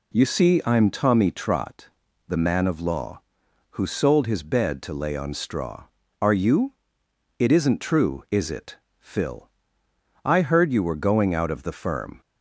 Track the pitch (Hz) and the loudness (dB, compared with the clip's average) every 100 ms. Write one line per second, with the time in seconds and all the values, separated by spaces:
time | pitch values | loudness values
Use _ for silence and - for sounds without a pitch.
0 | _ 104 127 - 175 175 - 117 104 - | _ 0 0 4 4 4 2 2 2 2
1 | 139 120 95 - - 78 52 - - _ | 2 4 2 0 -2 -2 -4 -14 -20 _
2 | _ _ - 85 85 90 92 80 85 80 | _ _ -6 0 0 2 0 -2 -4 -4
3 | 58 - _ _ _ _ _ - 95 - | -8 -14 _ _ _ _ _ -6 -4 0
4 | 143 151 113 101 76 123 92 69 - 71 | 2 2 0 -4 -2 -2 -2 -4 -8 -6
5 | 76 71 71 71 - 80 62 50 - _ | -4 -4 -6 -8 -8 -8 -8 -12 -20 _
6 | _ _ 104 101 101 160 269 _ _ _ | _ _ 0 2 2 2 0 _ _ _
7 | _ _ _ _ 120 165 143 110 - 160 | _ _ _ _ 2 4 2 -2 0 0
8 | 95 67 - 101 80 64 - - _ _ | 0 -2 -4 -2 -2 -8 -12 -20 _ _
9 | - - 76 58 _ _ _ _ _ _ | -8 -6 -4 -8 _ _ _ _ _ _
10 | _ _ - 175 143 165 175 120 85 78 | _ _ 0 0 2 2 4 2 0 -2
11 | 101 107 98 82 82 73 71 - 92 71 | 0 2 2 0 -2 -4 -8 -8 -6 -6
12 | 50 - _ _ | -8 -16 _ _